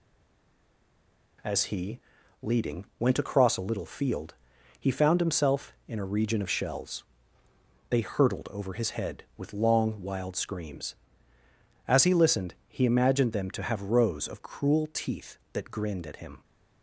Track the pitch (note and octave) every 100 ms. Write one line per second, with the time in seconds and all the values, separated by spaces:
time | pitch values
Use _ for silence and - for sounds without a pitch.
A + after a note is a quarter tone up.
0 | _ _ _ _ _ _ _ _ _ _
1 | _ _ _ _ G#2+ G#2 - G2 F#2 B2
2 | _ _ _ _ - A#2+ D2+ C#2+ - _
3 | A#2+ C3 - C#3 B2 - F#2+ G#2+ - -
4 | C#3+ D#2 E2 - _ _ _ - C3+ -
5 | D3+ F3 E3+ - C#3 C3+ - _ - A2
6 | G2 G#2 G#2+ A2 F#2+ - F2 C#2+ C#2 -
7 | - _ _ _ _ _ _ _ _ A#2+
8 | G#2+ - C3 F#2+ - G2+ F#2+ F#2 A#2 -
9 | F#2 C#2 - - F#2+ G2+ A2+ A2+ A2 G#2+
10 | F#2 F#2+ F#2 F#2 - F#2 D#2+ C#2+ - -
11 | _ _ _ _ _ _ _ _ - C3+
12 | F3+ F3+ D#3+ - F2+ - _ - B2 B2
13 | B2+ C3 B2 G#2 F#2 - F#2 G#2+ G2 A#2+
14 | A2 D2+ - - - - C#3+ D#3 D3+ -
15 | - F2+ - - _ G#2+ - - G#2 F#2+
16 | E2 C#2+ D2+ C2+ _ _ _ _